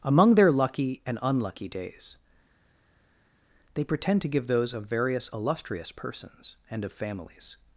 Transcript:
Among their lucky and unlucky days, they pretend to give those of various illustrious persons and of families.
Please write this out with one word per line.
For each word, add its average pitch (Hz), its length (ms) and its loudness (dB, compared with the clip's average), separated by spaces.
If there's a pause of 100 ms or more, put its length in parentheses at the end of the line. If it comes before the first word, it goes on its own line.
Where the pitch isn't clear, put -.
Among 170 300 6
their 196 180 8
lucky 131 540 0
and 120 160 -4
unlucky 120 460 -2
days, - 500 -10 (1600)
they 147 80 -2
pretend 185 400 0
to 147 60 -4
give 135 180 -2
those 120 260 2
of 107 140 -8
various 120 460 -2
illustrious 110 580 -4
persons - 680 -14 (140)
and 110 140 -6
of 95 80 -8
families. - 680 -10 (180)